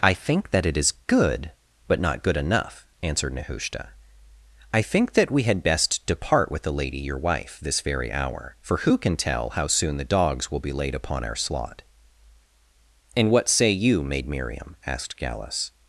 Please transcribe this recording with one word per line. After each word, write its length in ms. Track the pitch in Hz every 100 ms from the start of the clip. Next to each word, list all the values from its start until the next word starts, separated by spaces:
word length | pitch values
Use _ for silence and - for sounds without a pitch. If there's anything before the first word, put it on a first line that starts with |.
"I 120 | 98
think 380 | 92 - 170 -
that 140 | 95
it 120 | 82 76
is 160 | 73 - -
good, 440 | 247 92 62 64 - _ _ -
but 120 | -
not 240 | 85 64
good 140 | 98 76
enough," 500 | 71 104 - - _ _
answered 300 | 85 73 69
Nehushta. 560 | 64 - 60 - - - - - - - - - - -
"I 80 | 110
think 320 | 107 190 247
that 160 | - 185
we 140 | 143
had 180 | 107 95
best 440 | 82 80 - -
depart 440 | - 85 - 151 82
with 120 | 76
the 80 | 78
lady, 280 | 73 67 67
your 180 | 69 67
wife, 420 | 82 71 - -
this 200 | 71 -
very 300 | 71 69 60
hour, 440 | 64 67 - 62 -
for 160 | - 90
who 200 | - 254
can 200 | 107 80
tell 320 | - 62 58
how 180 | - 73
soon 300 | - 80 71
the 80 |
dogs 440 | 67 98 85 64 -
will 120 | 69
be 100 | 71
laid 240 | 69 69
upon 300 | 67 - 67
our 100 | 57
slot?" 460 | 57 - 67 57 - _ _ _ _ - _ _ _ _ _ _ _ _ 120
"And 120 | 107
what 200 | 120 -
say 220 | - 117
you, 300 | 95 120 98
maid 280 | 69 69 69
Miriam?" 480 | 69 60 - - -
asked 320 | - 67 - -
Gallus. 540 | 65 55 53 - - _